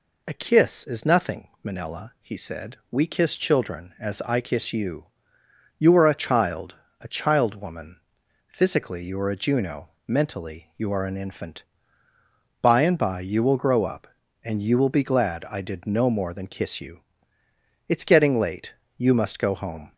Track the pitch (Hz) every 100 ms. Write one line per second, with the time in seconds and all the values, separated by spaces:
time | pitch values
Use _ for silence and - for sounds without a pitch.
0 | _ _ - - - 233 139 - - 117
1 | 151 170 - 92 - _ 107 92 82 82
2 | 98 _ _ 101 - 82 107 - _ 123
3 | 165 - 165 - - 143 113 80 87 -
4 | 110 - - 120 - 120 - 113 98 76
5 | - _ _ _ _ _ _ _ 156 175
6 | 156 143 - 120 90 82 87 - _ _
7 | - - 151 151 113 101 95 82 80 85
8 | _ _ _ _ _ - 185 147 - 90
9 | 87 95 98 98 - 139 92 73 - _
10 | - 127 151 98 82 80 _ - 107 98
11 | 95 95 98 - 85 - _ _ _ _
12 | _ _ _ _ _ _ 120 120 160 170
13 | 104 92 92 107 120 131 135 123 92 69
14 | - _ _ _ 117 107 104 123 135 151
15 | 131 131 101 85 - 101 98 92 107 104
16 | 127 107 87 92 92 - 101 - - 87
17 | _ _ _ _ _ _ _ _ - 170
18 | - 165 147 123 92 87 - _ _ _
19 | 127 120 104 - 104 95 92 80 76